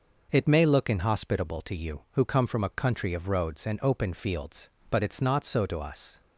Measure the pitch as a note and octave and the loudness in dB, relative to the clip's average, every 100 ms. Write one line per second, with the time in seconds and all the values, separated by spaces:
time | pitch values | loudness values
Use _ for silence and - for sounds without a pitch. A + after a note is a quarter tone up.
0 | _ _ _ C#3 D3 D3+ D#3+ C#3 - G2+ | _ _ _ 2 6 6 6 4 4 0
1 | G#2+ G#2+ - G2+ E2 E2 - F2+ D#2+ D2 | 2 0 0 -2 -2 -6 -6 -6 -6 -8
2 | _ - B2 C3+ A#2+ A#2 G2 - B2+ A2+ | _ 0 2 2 2 0 -2 0 -2 0
3 | F#2+ F2 F2+ F#2+ D#2+ D#2+ A2 G#2+ C3+ B2+ | -2 -4 0 0 0 -4 -6 -2 -2 0
4 | G2+ F2 G2+ E2+ C#2+ - - _ - A2+ | -4 -4 -4 -4 -6 -12 -14 _ -2 0
5 | G2+ - C3 C#3 - B2 F#2+ E2 D2 - | 0 0 0 0 0 -2 -2 -4 -6 -8
6 | - - _ | -8 -10 _